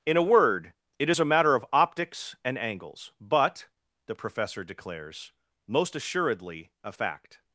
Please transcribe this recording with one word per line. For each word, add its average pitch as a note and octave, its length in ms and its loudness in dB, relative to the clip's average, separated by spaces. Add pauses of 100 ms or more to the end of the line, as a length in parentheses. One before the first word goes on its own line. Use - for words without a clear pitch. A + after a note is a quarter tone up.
In D#3+ 140 2
a F3 60 4
word, B2+ 500 4 (240)
it D3 140 0
is E3 100 2
a D#3+ 60 4
matter D3+ 320 4
of A2+ 160 -2
optics - 720 -2
and B2+ 120 -2
angles, F#2+ 640 -10
but, C#3 480 0 (400)
the A2+ 80 -8
professor G#2+ 480 -8
declares, D#2+ 720 -14 (340)
most D#3 300 -2
assuredly F#2 720 -6 (140)
a G2+ 80 -10
fact. - 500 -8 (140)